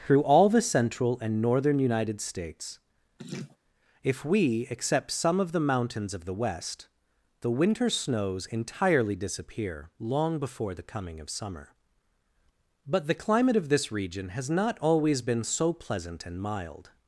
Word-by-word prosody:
Through 140 0 +6
all 150 +8 +8
the 235 0 +5
central 125 - +1
and 110 0 -1
northern 135 +5 +3
United 110 -5 0
States, 85 -6 -8 1.2
if 135 +1 -2
we 140 - +2
except 120 - 0
some 170 +3 +2
of 185 -4 -1
the 175 - +1
mountains 120 -7 -1
of 85 -4 -11
the 95 - -6
West, 115 +4 -5 0.5
the 120 - -2
winter 215 - +2
snows 100 - -1
entirely 115 - +1
disappear 85 -4 -7
long 150 +7 -1
before 120 -8 -5
the 90 - -12
coming 85 -5 -10
of 75 - -17
summer. 85 -10 -8 1.1
But 180 +1 0
the 165 - +2
climate 235 +2 +3
of 160 -10 +1
this 145 -2 +2
region 95 -2 -6
has 135 +4 -6
not 200 +8 0
always 155 -3 +3
been 115 -2 -1
so 160 +10 +1
pleasant 85 - -8
and 90 +1 -10
mild. 100 -5 -8
120 Hz, 150 wpm, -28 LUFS, 100-155 Hz, 1.2 s, all